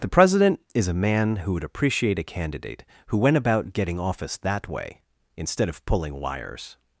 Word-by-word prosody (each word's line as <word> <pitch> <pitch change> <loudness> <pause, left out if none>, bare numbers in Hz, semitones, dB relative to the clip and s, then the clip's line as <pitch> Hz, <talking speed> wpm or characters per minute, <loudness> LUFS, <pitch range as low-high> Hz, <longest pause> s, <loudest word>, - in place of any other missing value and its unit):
The - - -5
President 190 0 +7
is 115 -6 +1
a 90 - -1
man 105 +1 +1
who 95 - 0
would 85 - -4
appreciate 110 - 0
a 80 - -2
candidate 80 -3 -8 0.2
who 105 - 0
went 140 +7 +6
about 110 -8 +1
getting 90 -3 -2
office 90 +1 -4
that 100 +1 -3
way 80 - -9 0.4
instead - - -1
of - - -12
pulling 75 -3 -2
wires.' 70 - -8
100 Hz, 180 wpm, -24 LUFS, 85-115 Hz, 0.4 s, President